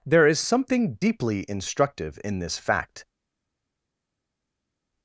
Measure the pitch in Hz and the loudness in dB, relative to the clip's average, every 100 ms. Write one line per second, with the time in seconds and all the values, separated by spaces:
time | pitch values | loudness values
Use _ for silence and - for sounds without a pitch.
0 | - 165 151 160 - 240 262 254 214 107 | 4 6 6 4 0 0 0 0 0 0
1 | 208 220 117 104 92 101 - - 139 - | -2 0 -2 -2 -4 -8 -6 0 -2 -2
2 | 78 73 104 95 87 - - 104 - - | -10 -8 -8 -6 -6 -6 -2 -2 -2 -18
3 | - _ _ _ _ _ _ _ _ _ | -20 _ _ _ _ _ _ _ _ _
4 | _ _ _ _ _ _ _ _ _ _ | _ _ _ _ _ _ _ _ _ _